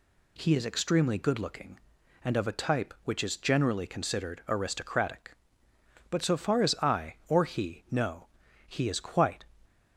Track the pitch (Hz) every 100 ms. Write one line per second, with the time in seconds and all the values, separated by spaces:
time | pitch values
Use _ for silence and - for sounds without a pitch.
0 | _ _ _ - 165 143 117 - - 165
1 | 139 104 147 123 90 - - 98 _ _
2 | _ _ 131 117 107 - - 143 - -
3 | - 110 101 - - 139 135 101 90 -
4 | 85 107 90 87 - 107 92 - - 127
5 | 98 - - - _ _ _ _ _ -
6 | - 170 - 170 - 226 196 - 147 101
7 | 80 - - 160 170 - 90 82 _ 123
8 | 107 82 - _ _ _ - - 120 90
9 | - - 131 - - - - _ _